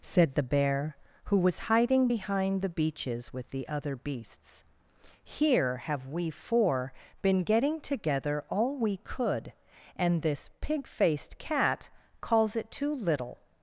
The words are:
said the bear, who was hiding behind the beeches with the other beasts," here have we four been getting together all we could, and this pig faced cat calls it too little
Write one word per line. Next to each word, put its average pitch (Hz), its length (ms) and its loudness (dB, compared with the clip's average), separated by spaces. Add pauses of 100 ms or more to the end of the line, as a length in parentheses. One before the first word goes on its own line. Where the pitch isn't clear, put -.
said 160 340 4
the 147 80 2
bear, 139 540 0 (280)
who 202 120 2
was 180 220 2
hiding 240 480 4
behind 196 560 0
the 190 80 -2
beeches 151 640 -2
with 127 180 -8
the 135 160 -4
other 147 300 -4
beasts," - 680 -10 (600)
here 170 540 2
have 131 300 -4
we 160 240 -4
four 147 640 0 (280)
been 190 220 2
getting 269 380 2
together 147 680 -2
all 240 280 0
we 214 200 0
could, 175 560 -4 (440)
and 175 260 2
this 147 260 -2 (120)
pig 294 260 -2
faced - 520 0
cat 196 500 -2 (320)
calls 220 360 2
it - 140 -4
too 294 240 -2
little 156 440 -2 (240)